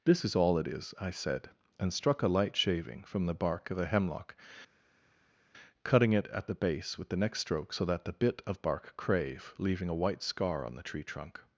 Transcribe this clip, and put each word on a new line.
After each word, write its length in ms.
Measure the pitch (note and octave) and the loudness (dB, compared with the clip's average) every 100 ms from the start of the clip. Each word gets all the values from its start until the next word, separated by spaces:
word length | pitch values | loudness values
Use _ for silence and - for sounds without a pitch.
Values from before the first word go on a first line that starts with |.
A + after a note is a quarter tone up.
'This 220 | - F3 | 6 4
is 100 | A2 | 4
all 220 | F#2 F2 E2+ | 4 6 4
it 100 | D#2 | 0
is, 280 | - - - | -6 -10 -6
I 120 | F#2+ | -6
said, 400 | - D#2 C2 - _ _ - | -4 -4 -4 -6 _ _ -2
and 140 | F#2 | -2
struck 300 | - D3 C#3 | 2 0 2
a 40 | G2+ | 2
light 280 | F#2 G2+ | 2 2
shaving 480 | - G#2 E2+ E2 A#1 | 2 2 0 -4 -12
from 240 | F#2+ G2+ F2 | -6 -2 -2
the 80 | |
bark 340 | E2 F2 E2+ - | 0 0 -2 -4
of 80 | F#2 | -2
a 80 | |
hemlock, 500 | E2+ G2+ F#2 D2 - - - - - _ _ _ _ _ _ _ _ - - _ | 2 2 2 -4 -10 -18 -20 -20 -20 _ _ _ _ _ _ _ _ -20 -20 _
cutting 260 | - B2+ A#2 | 4 6 8
it 160 | G#2+ - | 4 2
at 200 | G2+ - | -6 -6
the 80 | |
base 420 | F#2 F#2+ D#2 - - | 0 0 0 -6 -10
with 140 | F#2 | -4
the 60 | F2+ | -2
next 240 | G#2 - | -2 -2
stroke 340 | - D#2+ - | -2 -2 -4
so 100 | - | -4
that 220 | F2 F2 - | -2 -2 -4
the 60 | |
bit 280 | - A#2+ - - | 0 0 0 -8
of 160 | F2+ | -4
bark 320 | D#2+ D2 - - | -2 -4 -6 -8
crave, 560 | - F#2 C#2 C2 - - | 0 0 0 -6 -14 -4
leaving 320 | F#2+ F#2 F2 | -2 0 -2
a 100 | E2 | 0
white 220 | F2+ - | -2 -2
scar 420 | - - F#2 D#2 | -8 -2 -2 -2
on 120 | A#1 B1 | -6 -10
the 60 | |
tree 220 | - D#2 | -10 -10
trunk. 380 | - D2 D2 - _ | -8 -12 -12 -16 _